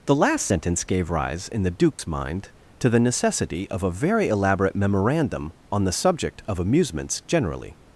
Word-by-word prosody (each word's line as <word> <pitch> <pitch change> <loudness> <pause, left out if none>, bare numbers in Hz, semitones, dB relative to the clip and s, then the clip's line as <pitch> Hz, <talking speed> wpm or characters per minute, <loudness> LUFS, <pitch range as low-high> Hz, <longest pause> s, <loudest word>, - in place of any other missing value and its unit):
The 140 - +6
last 305 - +3
sentence 85 -1 0
gave 90 -3 -1
rise 80 +2 -3
in 110 -4 -4
the 90 - +1
Duke's 140 - +1
mind 80 +5 -6 0.3
to 125 - +3
the 120 0 +5
necessity 125 - +1
of - - -5
a 95 - +1
very 195 - +1
elaborate 95 -1 +2
memorandum 100 - 0 0.2
on 100 -1 +1
the 95 - 0
subject 185 - 0
of 105 -4 -4
amusements 90 - 0
generally. - - -2
100 Hz, 175 wpm, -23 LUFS, 85-125 Hz, 0.3 s, The